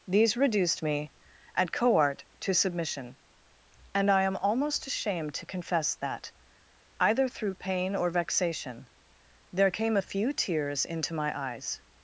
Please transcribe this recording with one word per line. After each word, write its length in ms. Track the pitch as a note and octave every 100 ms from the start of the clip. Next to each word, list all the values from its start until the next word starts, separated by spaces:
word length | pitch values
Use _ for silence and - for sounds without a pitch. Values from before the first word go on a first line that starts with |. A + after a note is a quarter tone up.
| -
These 280 | G3 A3+
reduced 460 | A#3 C4+ G#3 F3 -
me 300 | D#3 D3 D3+ - - - -
at 180 | - F#3
coart 520 | - B3 F#3 C#3+ C#3 - _
to 160 | -
submission, 640 | F#3 F#3+ E3+ D#3+ C#3+ B2 C3 _ _ _ - _ - -
and 160 | G3+ G3
I 140 | F#3+
am 120 | F#3+
almost 520 | F#3+ G3+ A#3+ D4 - -
ashamed 480 | - A3 F3 D#3
to 100 | -
confess 480 | - F#3 - E3+ D3+ -
that, 340 | C#3 B2+ - - - - _ _ _ _
either 280 | F#3 A3+ C4
through 340 | - G#3 F#3
pain 340 | F#3+ F#3 F#3
or 140 | G3 F3
vexation, 800 | F3 E3+ - B2+ D#3+ C3+ A#2 C3+ _ _ _ _ _ _
there 160 | F3 G3
came 280 | F3+ A3+ G#3+
a 140 | -
few 220 | G3 A#3
tears 540 | D4 - D#3 C#3+ C#3+ -
into 280 | E3 D#3
my 240 | E3 D3 -
eyes. 440 | C3+ A#2+ - - _ _